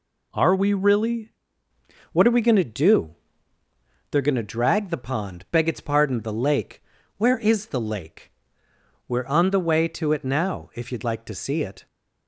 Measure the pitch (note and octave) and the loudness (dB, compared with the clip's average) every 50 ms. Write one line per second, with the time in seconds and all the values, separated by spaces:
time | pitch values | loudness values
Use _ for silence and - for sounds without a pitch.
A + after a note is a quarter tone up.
0 | _ _ _ _ _ _ - G#2+ - D#3+ G3 F#3 G3 G3+ G3+ F#3+ F#3+ G3+ G#3 G#3+ | _ _ _ _ _ _ -2 0 2 2 2 2 2 0 0 2 2 2 2 4
1 | G#3+ A#3 A#3 A#3 G#3+ _ _ _ _ _ _ _ _ _ _ _ _ _ _ - | 2 -2 -4 -4 -8 _ _ _ _ _ _ _ _ _ _ _ _ _ _ -20
2 | - _ _ D#3+ F#3+ A#3+ A3+ A#3+ G#3+ A#3 A3+ G3+ E3 A#2+ G#2+ - C#3+ F#3+ A3 E3 | -20 _ _ 4 4 6 4 4 4 4 4 4 2 0 -2 2 4 4 4 4
3 | E2 D#2 - _ _ _ _ _ _ _ _ _ _ _ _ _ _ _ _ _ | 2 -4 -14 _ _ _ _ _ _ _ _ _ _ _ _ _ _ _ _ _
4 | _ _ - C#3+ B2+ D3 C3+ B2 G#2+ - - A2+ A#2+ C3 D#3+ G#3+ G#3+ F3 E3+ B2+ | _ _ -2 0 0 2 0 0 -4 -4 -4 0 0 2 2 0 -2 -4 -8 -8
5 | - - C3 A2 G#2 G2 F2+ E2+ - _ - D#3+ D#3+ D#3 - - - - C#3+ D3 | -6 -6 -4 -4 -4 -6 -10 -12 -10 _ -2 0 0 0 -4 -6 -6 -2 2 2
6 | D3 C#3 C3 A#2 G2+ A2+ G#2 A2 B2 C#3+ D3 A#2+ G2 - - _ _ _ _ _ | 2 2 0 -4 -2 -4 -4 0 0 2 2 0 -2 -4 -14 _ _ _ _ _
7 | _ _ _ _ G#3 B3 B3+ - - G#3 A3+ G3 - _ - B2 A2 G#2+ G#2+ G2 | _ _ _ _ 2 2 2 2 2 0 0 0 -2 _ -4 -4 -2 -2 -4 -6
8 | D#2+ D#2 _ - - _ _ _ _ _ _ _ _ _ _ _ _ _ _ _ | -8 -12 _ -20 -20 _ _ _ _ _ _ _ _ _ _ _ _ _ _ _
9 | _ - A#2+ B2 B2 B2 C#3 D#3+ F3 F#3+ F#3+ F#3+ F3 E3 D#3+ D#3+ E3 E3 - - | _ -4 -4 -4 -2 0 0 2 2 2 0 0 0 0 0 0 0 -2 -4 -4
10 | D#3+ D3 D3+ D3 - C3 C3+ D3 F3 F#3+ C#3+ E2+ D#2+ - _ A#2+ A#2+ - B2 A2 | -2 -2 -2 -2 -2 -2 -2 0 -2 -2 -4 -8 -10 -12 _ -10 -8 -6 -8 -4
11 | - A#2+ A2+ A2+ _ - G2 - - - C#3+ E3 B2+ F#2+ - - - _ _ _ | -4 -4 -4 -4 _ -12 -12 -10 -6 -4 -4 -4 -4 -6 -8 -16 -20 _ _ _
12 | _ _ _ _ _ | _ _ _ _ _